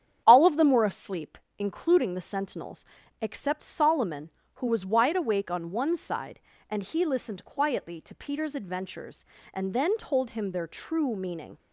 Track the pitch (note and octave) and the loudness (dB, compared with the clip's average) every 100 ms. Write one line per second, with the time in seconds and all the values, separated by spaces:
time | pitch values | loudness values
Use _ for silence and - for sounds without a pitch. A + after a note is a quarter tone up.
0 | _ _ - B3+ E4+ D4+ D4+ B3+ G#3+ - | _ _ 8 10 8 6 4 4 2 -2
1 | - F#3 D#3 - _ _ G3+ - - F4 | -4 -6 -8 -14 _ _ -6 -4 2 4
2 | G#3+ F3+ - G3 G3 E3+ A#2 - - - | 4 -2 -4 -4 -4 -8 -10 -14 -18 -20
3 | _ _ G#3+ - C#4 D4+ - - D4+ D#4+ | _ _ -8 -4 -4 -4 -4 2 2 4
4 | G3 C#3+ D#3 _ _ - B3 A3+ F#3 A3+ | 0 -4 -10 _ _ -6 -2 -2 2 2
5 | B3+ F4+ C4 G3+ G3 F3 E3+ G3+ D4 E4+ | 4 0 0 -2 0 -4 -4 -4 -2 -2
6 | - C#3 C3+ - _ _ _ G#3+ F#3 D#4+ | -2 -4 -6 -14 _ _ _ -8 -4 -2
7 | E4+ B3+ - F#3 - - D4 A3+ - E3+ | 0 -2 -4 -10 -10 -2 -2 -2 -6 -14
8 | - - - C#4+ D#4 C#4+ F#3 F#3 F#3+ D3+ | -14 -14 -8 -4 -4 -6 -6 -6 -6 -10
9 | C#3 - - - - - F#3+ A#3 D#4+ G#4+ | -4 -4 -4 -20 -10 -4 0 2 2 0
10 | - C4 B3+ A3+ G3+ F3+ E3+ - - D#4+ | 2 0 2 -4 -2 -2 -4 -8 -4 0
11 | C#4+ G#3 F#3 E3 G#2+ C3+ _ | 0 -2 -4 -6 -10 -16 _